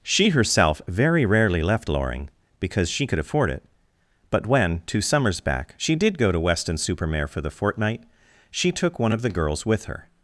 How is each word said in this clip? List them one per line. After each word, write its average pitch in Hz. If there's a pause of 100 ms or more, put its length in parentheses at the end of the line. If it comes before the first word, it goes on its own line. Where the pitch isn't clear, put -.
She -
herself 107
very 139
rarely 98
left 101
Loring, 69 (300)
because 92
she -
could 80
afford 107
it; 67 (680)
but -
when, 98
two 107
summers 120
back, 67
she -
did 185
go 107
to 85
Weston 85
super -
Mare 78
for -
the 76
fortnight, 107 (500)
she 180
took 175
one 113
of 113
the 120
girls 78
with 110
her. - (140)